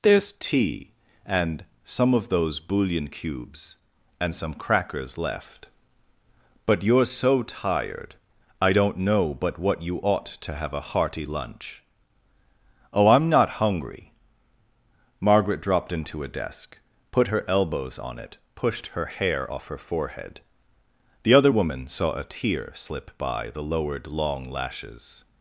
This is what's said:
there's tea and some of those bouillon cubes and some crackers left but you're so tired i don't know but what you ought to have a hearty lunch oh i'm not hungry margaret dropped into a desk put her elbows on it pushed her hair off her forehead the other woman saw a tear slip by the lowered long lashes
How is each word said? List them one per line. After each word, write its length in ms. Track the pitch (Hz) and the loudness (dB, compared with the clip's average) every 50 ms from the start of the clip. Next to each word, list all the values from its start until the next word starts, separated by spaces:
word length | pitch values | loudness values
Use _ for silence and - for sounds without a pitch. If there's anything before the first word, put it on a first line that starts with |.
| - | 8
there's 300 | 208 202 202 190 - - | 6 6 6 4 0 -2
tea 600 | _ - - 147 135 110 80 60 50 - - _ _ _ _ _ _ _ | _ -4 0 2 2 2 2 0 -6 -12 -18 _ _ _ _ _ _ _
and 380 | - 98 92 87 82 80 78 - _ _ _ _ | -2 0 0 0 0 -4 -6 -10 _ _ _ _
some 320 | - - - 123 127 127 | -2 2 2 4 4 4
of 140 | 117 101 - | 2 2 2
those 300 | 95 87 82 80 73 73 | 0 2 2 0 -2 -6
bouillon 480 | - - 98 101 101 92 87 82 73 73 | -4 -2 0 0 2 0 0 -2 -4 -6
cubes 680 | - - - 82 71 64 60 - - - - - - _ _ _ _ _ _ _ _ _ | -10 -8 -8 -6 -6 -6 -10 -12 -14 -12 -12 -12 -14 _ _ _ _ _ _ _ _ _
and 160 | 87 87 - | -4 -2 -2
some 200 | - 85 80 76 | -2 -2 -4 -8
crackers 640 | - - - 113 98 87 - - 71 65 65 - | -10 0 2 2 2 2 -2 -8 -8 -8 -8 -8
left 520 | 82 82 71 50 - - - - - - _ _ _ _ _ _ _ _ _ _ _ _ _ _ _ _ _ _ _ _ | -6 -4 -4 -6 -6 -12 -18 -20 -20 -20 _ _ _ _ _ _ _ _ _ _ _ _ _ _ _ _ _ _ _ _
but 180 | - 107 90 95 | 0 0 2 4
you're 220 | 107 120 127 123 | 4 4 4 4
so 380 | 113 - - - 127 139 131 113 | 2 0 0 2 2 2 2 0
tired 720 | - - - - 98 90 73 58 50 - - - - - _ _ _ _ _ _ _ _ _ | -4 -10 -6 -2 -2 0 0 -2 -4 -8 -12 -12 -16 -20 _ _ _ _ _ _ _ _ _
i 140 | 92 95 95 | 2 4 4
don't 240 | 101 101 101 - | 4 4 4 0
know 380 | 92 92 101 107 104 90 78 71 | 0 0 2 4 2 2 0 -2
but 240 | 65 90 87 78 - | -2 -4 -4 -4 0
what 240 | 87 98 90 - 82 | 0 0 0 0 -2
you 160 | 85 90 - | -6 -4 -2
ought 260 | - 101 98 - - | 0 0 0 0 -2
to 300 | - - - - - 76 | -8 -12 -10 -10 -10 -6
have 180 | 71 76 73 71 | -6 -6 -4 -6
a 140 | 71 - | -6 -8
hearty 360 | - - 98 82 76 - 82 76 | -2 0 0 0 0 -2 -6 -8
lunch 600 | 71 76 73 64 57 53 - - - - - _ _ _ _ _ _ _ _ _ _ _ _ _ _ _ _ _ _ _ _ _ _ | -6 -6 -6 -6 -8 -12 -14 -16 -16 -16 -18 _ _ _ _ _ _ _ _ _ _ _ _ _ _ _ _ _ _ _ _ _ _
oh 180 | - 101 104 107 | 2 6 8 8
i'm 200 | 117 139 160 165 | 8 6 6 4
not 320 | 160 135 110 - - - | 4 4 4 2 0 -2
hungry 540 | 110 107 98 82 67 52 - - - _ _ _ _ _ _ _ _ _ _ _ _ _ _ _ _ _ _ _ _ _ _ _ | 0 0 0 -2 -6 -8 -12 -16 -20 _ _ _ _ _ _ _ _ _ _ _ _ _ _ _ _ _ _ _ _ _ _ _
margaret 420 | 92 104 104 107 98 101 95 76 | 4 6 6 6 4 2 -4 -2
dropped 300 | - 98 92 87 - - | 0 2 2 2 0 -2
into 320 | 90 80 78 - - 76 69 | -6 -6 -6 -6 -8 -8 -8
a 100 | 67 67 | -8 -6
desk 460 | 67 53 50 - - - - - _ _ _ _ _ _ _ | -8 -8 -8 -8 -10 -12 -12 -14 _ _ _ _ _ _ _
put 160 | - - - | 2 2 2
her 180 | - 107 104 - | 4 2 -2 0
elbows 520 | - 92 98 95 80 78 69 65 65 - - | 2 2 2 2 2 -2 -4 -4 -6 -10 -10
on 180 | 53 62 60 | -10 -10 -10
it 220 | 58 55 - - _ _ _ _ | -12 -14 -16 -16 _ _ _ _
pushed 320 | - - 120 110 - - | -4 -2 -2 -2 -4 -12
her 180 | - - 90 80 | -8 -6 -6 -6
hair 460 | - - - 101 92 78 69 65 - | -6 -4 -2 0 0 0 0 -4 -6
off 160 | - 67 - | -8 -10 -10
her 100 | - 71 | -10 -12
forehead 640 | - - - 87 82 73 65 - - 50 50 - - _ _ _ _ _ _ _ _ _ _ _ _ _ _ _ _ _ | -12 -8 -6 -4 -4 -4 -4 -8 -12 -14 -14 -16 -20 _ _ _ _ _ _ _ _ _ _ _ _ _ _ _ _ _
the 100 | 110 123 | 8 8
other 180 | 139 139 139 | 8 8 8
woman 400 | 120 110 92 78 67 64 65 65 | 6 4 2 2 -2 -6 -8 -6
saw 240 | - - 92 80 - | -2 0 0 0 -2
a 100 | 69 71 | -4 -8
tear 480 | _ - - - - 87 - - - - | _ -8 -4 -2 -2 -2 -2 -4 -8 -8
slip 420 | - - - 78 67 - - _ | -8 -8 -6 -6 -8 -10 -12 _
by 320 | _ 71 65 60 57 57 57 | _ -4 -4 -4 -4 -6 -8
the 140 | - 76 73 | -8 -8 -4
lowered 420 | 76 82 80 76 73 71 67 - | -2 -2 -2 -2 -2 -4 -6 -8
long 380 | 73 76 78 76 76 71 67 65 | -6 -4 -2 -2 -2 -2 -4 -8
lashes 840 | 64 65 67 65 62 - - - 53 57 57 - - - - _ _ _ _ | -8 -6 -6 -6 -6 -8 -12 -14 -14 -16 -14 -14 -14 -14 -14 _ _ _ _